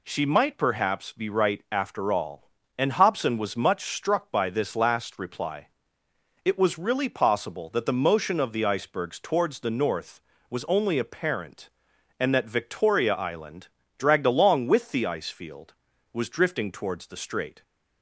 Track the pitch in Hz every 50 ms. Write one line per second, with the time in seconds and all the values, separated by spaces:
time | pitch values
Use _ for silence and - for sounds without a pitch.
0 | _ - - 147 147 139 156 208 262 302 - - 156 127 110 107 107 95 98 95
1 | - - - - 113 104 101 110 107 104 104 101 _ _ 107 101 95 - - 110
2 | 98 101 101 90 80 76 71 73 _ _ _ _ _ _ _ - 135 139 123 160
3 | 185 214 208 - - 139 120 110 107 98 - 117 120 175 202 - - - - -
4 | - 196 208 196 - _ - 107 95 92 92 107 104 - - 113 113 117 117 117
5 | - - - - 95 87 - - 92 80 76 73 73 _ _ _ _ _ _ _
6 | _ _ _ _ _ _ _ _ _ 185 190 190 190 175 - 160 170 214 254 269
7 | 285 247 _ - 139 117 104 104 - 98 85 90 82 80 - 117 113 - 127 123
8 | 135 170 208 220 - - 185 160 135 117 107 110 107 101 101 95 - _ _ 98
9 | 87 85 - - - - 156 170 170 160 135 - - 120 113 123 147 131 98 85
10 | 78 - - - _ _ _ _ _ _ 123 123 - - 180 202 214 202 165 131
11 | 117 - - - - 156 135 98 85 71 - - - _ _ _ _ _ _ _
12 | _ _ _ _ 127 131 135 131 113 113 104 120 - _ - - 214 214 208 180
13 | 127 107 98 87 95 87 85 82 78 76 78 87 - _ _ _ _ _ _ _
14 | 123 143 151 147 135 127 120 143 190 202 170 135 120 123 185 240 - - - 131
15 | 110 90 85 80 - - - - 90 78 71 71 78 - _ _ _ _ _ _
16 | _ _ - 117 120 - - 160 180 175 - 131 107 98 - - 107 95 90 80
17 | - _ 95 - - - - 104 82 69 - - _ _ _ _ _ _ _ _